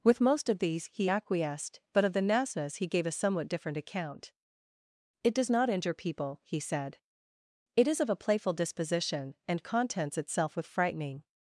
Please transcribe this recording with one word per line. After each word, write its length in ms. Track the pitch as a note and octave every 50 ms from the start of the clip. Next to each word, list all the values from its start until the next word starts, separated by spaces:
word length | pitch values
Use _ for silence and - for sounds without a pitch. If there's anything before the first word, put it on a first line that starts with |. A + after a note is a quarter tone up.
| _
With 160 | A3+ A#3+ -
most 280 | A#3+ B3 F#3+ - - -
of 100 | G#3 F3+
these 280 | G3+ E3 D#3+ E3 -
he 240 | - _ - G3 F3+
acquiesced, 720 | F#3+ G#3 _ - G3 E3+ D#3+ D3 C#3+ D3+ - - - - _ _ _
but 120 | G3+ G3
of 80 | G3 F3+
the 80 | G3
Nasnas 560 | F#3+ G3+ G#3+ A#3+ C4+ - - E3 D3 C#3+ -
he 100 | - F#3+
gave 180 | E3 - F3 D#3+
a 60 | E3
somewhat 380 | D#3 - - G3+ G3 E3+ D3 D3+
different 280 | F3 E3 - D#3+ D3
account." 560 | D3+ - - - F#3+ E3+ D3 C#3 - - - _ _ _ _ _ _ _ _ _ _ _ _ _ _ _ _ _ _ -
It 120 | A#3 A3
does 140 | C4+ B3+ -
not 200 | A#3 A#3 B3+ A#3+
injure 240 | G#3 F#3 F3 F3 D#3+
people"; 480 | - - F3 D#3 - D3 C#3 C#3+ _ _
he 160 | _ - D3+
said," 400 | - - E3 D3 C#3 C#3 - _ _ _ _ _ _ _ _ _ _ _ _ _ _ _ _
it 120 | - B3
is 140 | C#4+ D#4 -
of 80 | D4+ A3+
a 60 | G3+
playful 380 | - - - G#3 G#3+ - G3+ E3+
disposition, 840 | D#3 F3 - - - E3 D#3 F3 E3+ - - E3+ C#3+ C3+ C3+ C#3+ _ _
and 160 | - F3 E3 _
contents 540 | - - A#3 B3 A#3+ - F#3+ D#3 D3 -
itself 380 | E3 D3 - - G3 D#3+ D3+ -
with 100 | E3+ D#3+
frightening. 580 | - - - F3+ F3+ - D#3 D3+ C#3 C3+ C#3+ _ _ _ _